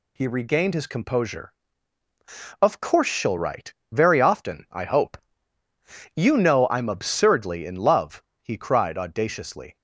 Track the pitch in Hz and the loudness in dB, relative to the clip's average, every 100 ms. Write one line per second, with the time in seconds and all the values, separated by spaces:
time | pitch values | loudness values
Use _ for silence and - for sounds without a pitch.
0 | _ _ 131 127 120 151 190 165 - 120 | _ _ -4 -2 0 0 0 -2 -4 -8
1 | 104 127 113 82 - _ _ _ _ _ | -4 -2 -2 -8 -14 _ _ _ _ _
2 | _ _ _ - - - 208 - - 339 | _ _ _ -20 -20 2 2 2 0 2
3 | - - 117 90 80 71 - _ _ 113 | 2 -2 -2 -2 -4 -6 -16 _ _ 4
4 | 175 156 135 208 - 80 - 90 87 139 | 4 6 4 2 -6 -10 -12 -10 -2 0
5 | - - _ _ _ _ _ _ _ - | 0 -8 _ _ _ _ _ _ _ -20
6 | - - 208 294 170 139 123 123 117 95 | -12 0 2 4 4 4 2 0 -4 -6
7 | - - 214 151 101 85 82 92 117 151 | -6 2 2 2 -2 -8 -8 -2 2 2
8 | 78 - _ _ - 107 - 127 90 87 | 0 -14 _ _ -12 -10 0 0 0 -4
9 | 90 110 110 - - 76 69 _ | -6 -4 -4 -6 -12 -14 -16 _